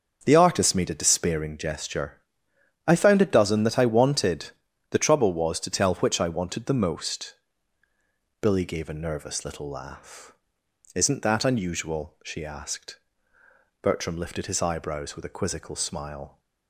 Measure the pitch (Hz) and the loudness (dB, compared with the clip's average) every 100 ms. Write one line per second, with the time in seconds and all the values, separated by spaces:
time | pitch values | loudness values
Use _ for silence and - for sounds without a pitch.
0 | _ _ - 156 175 - 92 95 85 82 | _ _ 4 8 8 4 2 0 -2 0
1 | - - 90 80 78 76 80 73 - 82 | 2 2 0 -2 -4 -6 -6 -6 -6 -6
2 | 71 - _ _ _ _ _ _ - 170 | -6 -10 _ _ _ _ _ _ 2 6
3 | 208 202 190 117 101 107 110 - 123 110 | 6 6 6 6 6 2 2 4 4 6
4 | 135 143 98 78 - _ _ _ _ - | 4 4 0 -2 -8 _ _ _ _ -2
5 | - 151 107 85 82 85 - - 98 87 | 2 4 4 2 -2 -4 -6 0 0 2
6 | 123 - 87 82 90 - 117 139 92 78 | 0 0 -2 -2 -6 -6 -2 0 0 -2
7 | - - - _ _ _ _ _ _ _ | -8 -10 -14 _ _ _ _ _ _ _
8 | _ _ _ _ 107 95 90 82 78 76 | _ _ _ _ 2 2 0 -6 -8 -6
9 | 82 76 - - 71 - 71 69 67 69 | -6 -6 -8 -10 -10 -10 -10 -10 -12 -16
10 | - - - _ _ _ _ _ _ - | -20 -20 -20 _ _ _ _ _ _ -2
11 | - 139 107 110 131 123 90 82 80 80 | -2 0 0 2 2 0 -2 -4 -6 -6
12 | 73 _ - - 76 71 71 - - - | -8 _ -14 -10 -10 -10 -10 -12 -12 -20
13 | _ _ _ _ _ _ _ _ 101 - | _ _ _ _ _ _ _ _ -2 -2
14 | - 85 85 98 90 92 87 82 80 76 | -4 -6 -6 -8 -6 -4 -2 -4 -6 -8
15 | 71 - - - 92 80 - 78 - 82 | -10 -12 -14 -6 -6 -6 -10 -10 -8 -8
16 | 73 71 71 _ _ _ | -10 -12 -14 _ _ _